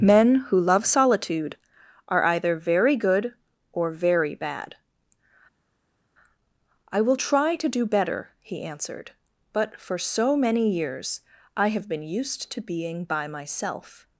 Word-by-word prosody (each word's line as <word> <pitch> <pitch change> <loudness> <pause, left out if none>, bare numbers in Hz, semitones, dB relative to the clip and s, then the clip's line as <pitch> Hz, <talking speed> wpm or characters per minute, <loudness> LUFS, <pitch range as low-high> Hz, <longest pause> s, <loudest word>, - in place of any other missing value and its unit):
"Men 230 +7 +7
who 190 - +4
love 185 +4 +4
solitude 195 - +3 0.5
are - - +2
either 170 0 +2
very 170 - +3
good 215 +1 0 0.4
or 170 -1 -2
very 165 -2 +1
bad." - - -8 2.2
"I 200 - +1
will 255 +5 +3
try 285 +5 +2
to 315 -1 -2
do 245 -3 -1
better," 205 -3 -1
he - - -10
answered, - - -7 0.4
"but 215 +1 -3
for 180 -1 -6
so 230 +9 +2
many 230 -4 +2
years 160 -9 -3 0.4
I 200 +1 +3
have 210 -1 -4
been 160 -3 -5
used 235 - -5
to 240 - -6
being 170 -2 -6
by 155 -3 -3
myself." 145 -1 -7
200 Hz, 135 wpm, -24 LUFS, 170-240 Hz, 2.2 s, Men